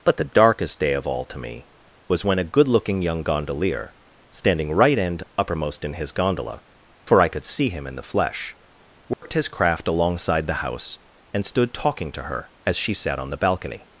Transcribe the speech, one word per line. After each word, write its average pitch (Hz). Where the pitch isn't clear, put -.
But 170
the 82
darkest 107
day 73
of 69
all 65
to -
me 58
was 90
when 95
a 90
good 135
looking 101
young 82
gondolier, 76
standing 78
right 123
end 90
uppermost 78
in 76
his 78
gondola 82
(for 101
I 85
could 78
see 139
him 80
in 65
the 60
flesh), -
worked -
his 160
craft 85
alongside 85
the 78
house, 62
and 104
stood 120
talking 90
to 69
her -
as 92
she -
sat 71
on 67
the 73
balcony. 76